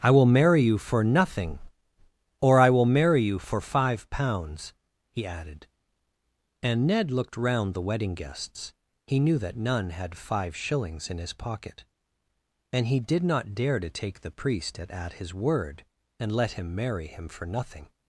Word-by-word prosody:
I 120 - +6
will 135 0 +9
marry 145 +5 +7
you 110 -3 +3
for 115 +2 0
nothing 105 - +2 0.8
or 130 -1 +7
I 130 0 +10
will 125 -1 +6
marry 145 +2 +5
you 100 -3 0
for 105 +3 -4
five 130 -3 -1
pounds," 90 - -4 0.4
he 115 - -6
added, 80 -4 -12 0.9
and 120 +3 +1
Ned 205 -7 +1
looked 125 -1 -3
round 115 -5 0
the 90 -2 -5
wedding 105 -2 -3
guests; 85 0 -10 0.3
he 135 -1 +1
knew 155 +2 +3
that - - -8
none 115 -5 -2
had 85 0 -9
five 90 -4 -5
shillings 90 - -4
in 90 - -7
his 85 +1 -8
pocket, 115 -3 -10 0.9
and 125 -2 0
he 135 +1 +2
did 165 +9 0
not 150 - -1
dare 130 +4 0
to 85 -5 -7
take 100 +3 -8
the - - -11
priest - - -4
at 85 - -12
at 85 -1 -9
his 90 -2 -12
word 100 - -2 0.3
and 110 -2 -4
let 115 -1 0
him 85 -3 -9
marry 105 -7 -4
him 80 - -13
for 80 - -12
nothing. 105 - -8
115 Hz, 175 wpm, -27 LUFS, 90-130 Hz, 0.9 s, I